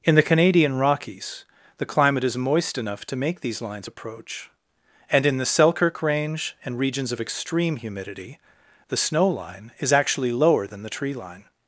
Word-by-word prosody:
In 165 - +5
the 155 - +8
Canadian 165 -4 +4
Rockies 140 +1 -2 0.3
the - - -4
climate 140 -3 +3
is 125 -2 0
moist 135 +3 0
enough 100 -4 -7
to - - -7
make 150 +7 -3
these 120 -3 -5
lines 105 -4 -9
approach, 115 0 -12 0.6
and 140 0 +4
in 140 -3 +2
the 130 - -2
Selkirk 165 +4 +3
Range 155 +1 -2
and 125 -2 -7
regions 135 -1 -2
of 120 - -5
extreme 165 +7 -2
humidity 105 -6 -11 0.5
the - - -5
snow 165 +5 +2
line 100 - -7
is 140 - -1
actually 140 -3 +3
lower 125 -4 +3
than 105 0 -14
the 110 - -9
tree 140 +5 -5
line. 95 -6 -13
135 Hz, 175 wpm, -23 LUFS, 115-155 Hz, 0.6 s, the